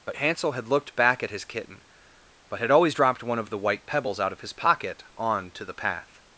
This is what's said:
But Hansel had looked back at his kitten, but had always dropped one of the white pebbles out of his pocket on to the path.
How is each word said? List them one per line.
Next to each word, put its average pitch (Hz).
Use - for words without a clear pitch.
But -
Hansel 156
had 120
looked 139
back 123
at 107
his 101
kitten, -
but 101
had 117
always 156
dropped 131
one 117
of 107
the 110
white 101
pebbles 110
out 95
of -
his -
pocket 160
on 104
to 101
the 90
path. -